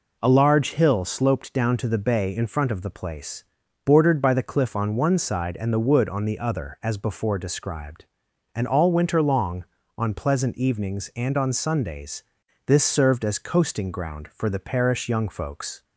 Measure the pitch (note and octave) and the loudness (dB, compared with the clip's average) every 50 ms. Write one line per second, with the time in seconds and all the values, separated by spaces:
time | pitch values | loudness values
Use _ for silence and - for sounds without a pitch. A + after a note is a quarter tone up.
0 | _ _ _ _ - B2+ C3 C3+ C#3 D3 D3 D3+ C#3 - - - E3 D3+ B2 G2 | _ _ _ _ 2 4 6 6 6 6 6 4 2 0 0 2 4 4 4 2
1 | F2+ - - - C3+ C3+ C3+ B2+ - - _ C3 A#2+ A#2+ B2 A#2 - A#2 A2+ G#2 | 0 -4 -2 0 2 2 2 0 -2 -6 _ 0 0 0 0 0 0 0 -2 0
2 | G2+ B2 A#2+ A2 G2 F#2+ F#2+ G#2+ A#2 A2 - D3 C#3+ B2 A2 F#2 F2+ G2 - - | 0 0 0 0 0 -2 -2 -2 -4 -2 0 -2 -2 0 -2 -4 -6 -8 -8 -6
3 | - E2+ D#2+ D2 - - - - _ _ _ _ _ _ _ _ _ - C#3+ D#3 | -8 -8 -8 -8 -12 -14 -14 -16 _ _ _ _ _ _ _ _ _ 6 6 6
4 | D#3 E3+ E3 C#3+ C3 C3 C3 C3 - - - D3 C3 A2+ - G2+ G2+ G#2 G#2+ A2+ | 8 6 2 4 2 2 2 2 -2 0 0 0 0 0 0 -2 -2 0 0 0
5 | D3 E3+ F#3 F3 - - G#2+ F2+ E2+ F2 E2+ D#2 G#2+ A#2 A2+ A2+ A2+ B2+ D3 C3+ | 2 2 2 0 0 -2 -2 -2 -2 -4 -6 -4 -2 0 0 0 2 4 4 4
6 | G#2+ F2+ F2 G2+ G#2 G#2+ G#2+ - A#2 A#2+ G#2+ - C#2+ C#2+ - _ - A2+ G#2+ G2 | 4 2 -2 -4 -2 -2 -4 -2 -4 -4 -4 -4 -6 -8 -12 _ -4 -4 -4 -2
7 | - G#2+ - - - A2 G#2 F#2 F2+ E2+ - - - G2 E2+ D#2 D2+ D2 D#2 - | -4 -6 -4 -2 -2 -2 -2 -2 -4 -8 -10 -8 -8 -8 -8 -8 -10 -12 -14 -18
8 | - _ _ _ _ _ _ _ _ _ _ A#2 B2 - C3 C#3+ E3+ F3+ E3+ E3+ | -20 _ _ _ _ _ _ _ _ _ _ -4 -2 0 2 2 2 2 2 2
9 | F3 E3+ - E3 D3+ D3 C3+ B2 G2+ F2 F2+ F#2 F2+ _ _ _ _ _ _ - | 0 0 0 0 2 2 2 2 0 -2 -4 -6 -10 _ _ _ _ _ _ -4
10 | A#2 A2+ G2+ - - C#3+ C#3 B2+ C3+ B2 - - B2+ C3 B2 G2+ G2+ F#2+ G2 G2+ | -4 -4 -4 -2 0 0 0 2 0 -2 -2 0 -2 -2 0 -2 -4 -4 -4 -6
11 | - - _ A#2+ A#2+ C3 C#3 C#3+ C3+ C3 B2+ - - D#3 E3 D3+ A#2 F2 D2+ C#2+ | -8 -8 _ -6 -4 -2 -2 0 -2 -2 -2 -2 -2 -2 0 0 -2 -2 -6 -10
12 | C#2+ D2 - - _ _ _ _ _ _ _ _ _ - C#3 D3 - - - - | -12 -12 -14 -16 _ _ _ _ _ _ _ _ _ 4 4 4 4 2 2 4
13 | C3+ C3 C3 A#2+ - G#2+ G2+ - _ - - F3 E3 - - - G2 F#2+ F2 F#2 | 4 4 2 2 0 -4 -4 -4 _ -2 0 0 0 0 -2 -6 -6 -4 -6 -6
14 | E2+ D#2+ D2+ D2+ D2+ - _ _ - G#2+ F#2+ F#2+ _ - - B2+ B2 B2+ B2 - | -6 -6 -8 -10 -12 -14 _ _ -4 -2 -2 -4 _ -4 -2 0 2 2 0 -2
15 | - - A#2 A2 A2 G2 - - D#2+ C#2+ D2 _ - - - - _ _ _ | -2 -2 -2 -2 -2 -2 -4 -6 -8 -8 -8 _ -12 -12 -12 -14 _ _ _